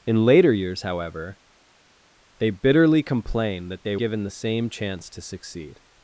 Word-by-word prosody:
In 110 -1 +2
later 150 +7 +7
years, 95 -2 -4
however, 85 -1 -8 1.0
they 110 - 0
bitterly 155 - +4
complain 110 -8 -4
that 95 0 -12
they 105 -2 -4
given 110 -1 -3
the 100 - -8
same 115 +3 -4
chance 100 -6 -8
to - - -15
succeed. 80 -4 -13
105 Hz, 150 wpm, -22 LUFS, 90-115 Hz, 1.0 s, later